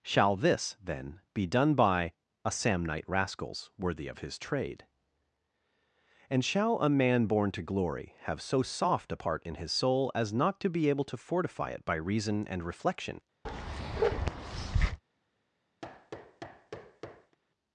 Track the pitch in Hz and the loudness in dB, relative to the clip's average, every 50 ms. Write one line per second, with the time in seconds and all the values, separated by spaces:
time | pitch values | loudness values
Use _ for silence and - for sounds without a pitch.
0 | _ - - 131 104 101 101 95 123 175 143 - - - - _ 95 87 78 67 | _ 2 4 6 6 6 4 4 4 2 2 2 -2 -8 -10 _ -6 -6 -6 -6
1 | 67 71 82 - _ _ _ 110 98 82 120 123 139 156 151 127 117 101 92 90 | -6 -10 -12 -14 _ _ _ -2 0 2 4 4 4 6 6 6 6 6 6 2
2 | 85 82 _ _ _ _ _ _ _ 107 - - - 120 95 87 85 80 76 78 | 0 -2 _ _ _ _ _ _ _ -4 -4 0 2 2 2 2 0 -2 -4 -4
3 | - - 92 95 95 95 - - - 58 - - - - _ - 95 90 82 73 | -4 -2 0 0 0 0 -4 -10 -10 -10 -10 -12 -14 -16 _ -4 -2 -2 -2 -2
4 | 73 65 62 - - 71 - - - - 151 135 107 69 65 - - _ _ _ | -8 -10 -10 -10 -10 -10 -10 -12 -6 -4 -4 -2 -2 -4 -8 -12 -16 _ _ _
5 | _ _ _ _ _ _ _ _ _ _ _ _ _ _ _ _ _ _ _ _ | _ _ _ _ _ _ _ _ _ _ _ _ _ _ _ _ _ _ _ _
6 | _ _ _ _ - _ 135 127 127 - - 196 214 226 233 - - 147 147 139 | _ _ _ _ -6 _ 0 0 0 2 0 0 2 2 2 2 4 4 4 6
7 | 131 123 123 123 117 95 107 107 104 101 - - 82 80 98 98 92 82 69 64 | 6 6 6 4 4 4 4 4 4 2 0 -4 -4 -2 0 0 2 0 -2 -4
8 | - - - - - - 82 76 - - - 135 127 - - - 202 180 165 113 | -8 -12 -18 -10 -6 -6 -6 -6 -2 -2 0 0 0 -2 -4 -2 0 0 0 0
9 | - - - - - 87 80 78 _ 85 80 - 87 78 - - - 131 131 131 | -2 -8 -10 -6 -4 -4 -4 -4 _ -10 -8 -8 -6 -4 -2 0 0 2 2 2
10 | 135 123 - 110 117 104 107 120 147 190 190 _ - 196 165 175 156 143 143 139 | 0 0 0 -2 -2 0 0 0 0 0 0 _ -4 -4 0 2 2 2 2 0
11 | 139 - - - - - 165 180 175 - - - 69 64 62 - - - 85 80 | -2 -4 -6 -12 -6 -4 -2 -2 -2 -4 -4 -6 -6 -6 -6 -6 -2 -2 -2 0
12 | 80 92 104 113 101 110 107 104 104 - 95 90 82 87 - - - 175 185 - | 0 0 0 0 0 0 -2 -2 -2 -4 -6 -6 -4 -6 -8 -2 -2 -2 -2 -2
13 | - - - - _ _ _ _ _ - - - - - - - - - - - | -8 -10 -10 -10 _ _ _ _ _ -10 -10 -8 -8 -8 -8 -8 -8 -6 -2 0
14 | 440 - - - - - - - - - - - - - - - - - - - | 2 2 2 0 -4 -4 -6 -8 -12 -10 -10 -8 -8 2 4 4 4 4 2 -6
15 | _ _ _ _ _ _ _ _ _ _ _ _ _ _ _ _ - - - - | _ _ _ _ _ _ _ _ _ _ _ _ _ _ _ _ -16 -16 -16 -20
16 | _ _ - - - - _ _ - - - - _ _ - - - - _ _ | _ _ -16 -16 -16 -20 _ _ -18 -18 -18 -20 _ _ -16 -16 -16 -20 _ _
17 | - - - - _ _ _ _ _ _ _ _ _ _ | -18 -18 -18 -20 _ _ _ _ _ _ _ _ _ _